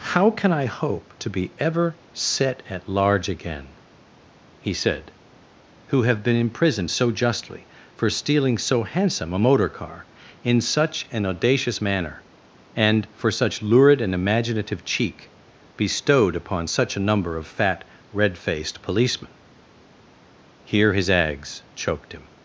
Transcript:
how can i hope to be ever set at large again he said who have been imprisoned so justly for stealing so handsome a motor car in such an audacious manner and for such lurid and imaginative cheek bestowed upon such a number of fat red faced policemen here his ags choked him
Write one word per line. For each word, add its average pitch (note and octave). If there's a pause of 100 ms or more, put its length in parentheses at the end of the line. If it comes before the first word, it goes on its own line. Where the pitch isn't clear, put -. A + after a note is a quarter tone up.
how F#3+
can G#3+
i D3
hope A2+
to -
be F#2
ever E3 (140)
set -
at F#2
large G2
again D2 (800)
he G2+
said D#2 (720)
who C3+
have A2
been A#2
imprisoned A#2
so A#2+
justly - (260)
for A2+
stealing C3+
so A#2
handsome G2+
a F#2
motor A2
car E2 (340)
in A#2+
such -
an G#2
audacious A#2
manner G2 (500)
and G#2+
for A2
such A2
lurid C3
and F#2+
imaginative G#2+
cheek - (440)
bestowed G#2
upon E2+
such -
a G2
number F2+
of D#2
fat G2 (240)
red G2+
faced D#2
policemen A2+ (1300)
here G#2
his F#2+
ags D#2 (120)
choked -
him D2 (180)